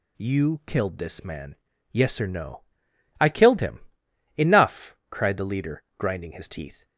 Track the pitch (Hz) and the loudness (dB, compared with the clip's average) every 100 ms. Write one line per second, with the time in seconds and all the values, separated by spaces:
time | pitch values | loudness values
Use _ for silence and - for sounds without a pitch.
0 | _ _ 113 139 147 160 - 143 101 76 | _ _ -2 2 2 -2 -4 -2 -2 -4
1 | 85 - 95 76 71 73 _ _ _ 110 | -8 -8 -10 -12 -12 -18 _ _ _ 0
2 | 127 - 101 90 71 64 _ _ _ _ | 0 0 -4 -6 -10 -14 _ _ _ _
3 | _ _ 156 - 226 233 90 57 - _ | _ _ 0 6 6 6 -4 -8 -20 _
4 | _ _ _ - 156 202 123 - - _ | _ _ _ -2 6 6 6 0 -20 _
5 | _ - 101 98 98 98 87 73 _ _ | _ -4 -2 -2 -4 -6 -6 -12 _ _
6 | 98 92 85 90 - - 71 - _ | -6 -6 -10 -14 -12 -12 -12 -16 _